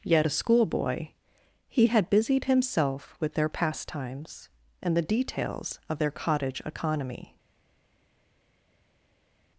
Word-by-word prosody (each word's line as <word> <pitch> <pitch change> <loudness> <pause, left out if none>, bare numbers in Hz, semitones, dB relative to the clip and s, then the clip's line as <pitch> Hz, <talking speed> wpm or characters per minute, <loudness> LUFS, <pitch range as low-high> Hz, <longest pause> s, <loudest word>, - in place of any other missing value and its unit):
Yet 160 -2 +4
a - - +2
schoolboy, 230 +10 +2 0.6
he 235 -3 +5
had 215 -6 +2
busied 230 +6 +3
himself 170 - +1
with 155 -1 -2
their 155 -1 +1
pastimes 150 - -5 0.3
and 175 -2 0
the 170 - +4
details 220 +10 -3
of 155 0 -3
their 150 -2 +1
cottage 140 -4 -2
economy. 155 -5 -4
155 Hz, 105 wpm, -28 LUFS, 150-220 Hz, 0.6 s, he